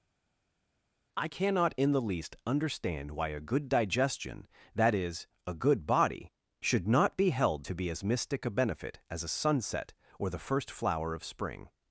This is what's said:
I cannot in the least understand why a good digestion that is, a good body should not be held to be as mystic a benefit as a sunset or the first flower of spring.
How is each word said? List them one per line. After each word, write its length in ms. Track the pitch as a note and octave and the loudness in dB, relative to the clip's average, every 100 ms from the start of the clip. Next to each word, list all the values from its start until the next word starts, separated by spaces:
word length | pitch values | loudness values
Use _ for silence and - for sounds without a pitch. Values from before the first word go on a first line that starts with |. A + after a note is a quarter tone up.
| _ _ _ _ _ _ _ _ _ _ _ - | _ _ _ _ _ _ _ _ _ _ _ -6
I 100 | |
cannot 480 | D#3 - G3 F#3+ E3+ | -6 0 2 4 2
in 160 | - C#3 | 4 4
the 120 | C#3 | 4
least 320 | A2+ F2 - - | 2 -2 -4 -8
understand 680 | - C#3+ D3+ - G2+ D2+ C#2+ | -2 0 0 -2 -2 -2 -4
why 160 | D#2 D#2 | -4 -4
a 120 | D2+ | -4
good 260 | D#2 C3 C#3 | -2 -2 2
digestion 800 | B2+ G#2+ A2+ C3 - - A1+ - - - | 0 2 0 0 -2 -8 -10 -14 -20 -8
that 180 | - A2+ | 2 4
is, 340 | G#2 F2 E2 - _ - | 4 0 -4 -12 _ -10
a 80 | |
good 320 | E2 C3+ B2 D2+ | 0 2 2 2
body 440 | C3 C3 C2 - _ _ _ | 2 2 -2 -12 _ _ _
should 260 | - A#2 F2+ | 0 0 4
not 300 | B2 F#3 - | 4 4 4
be 140 | F#3+ | 2
held 340 | B2+ A#2+ D2+ | 4 2 0
to 100 | D2+ | -4
be 140 | F2 F2 | -4 -2
as 140 | D#2+ | -2
mystic 420 | G2 B2 - C3+ | 0 -2 -2 -4
a 60 | A#2+ | -2
benefit 480 | G#2 B2 D#2+ A1+ - _ | 0 0 -2 -8 -10 _
as 140 | D#2+ | -8
a 60 | E2 | -6
sunset 640 | - D3+ D3 - E2 - - _ - | 0 2 2 0 -4 -6 -16 _ -4
or 120 | F#2+ | -4
the 140 | E2 | -4
first 240 | - C3+ - | 0 -2 -2
flower 460 | - G#2+ E2 D#2+ | -4 -2 0 -2
of 80 | E2 | -4
spring. 460 | - - F#2 G1+ G#1+ _ _ | -8 -6 -6 -6 -14 _ _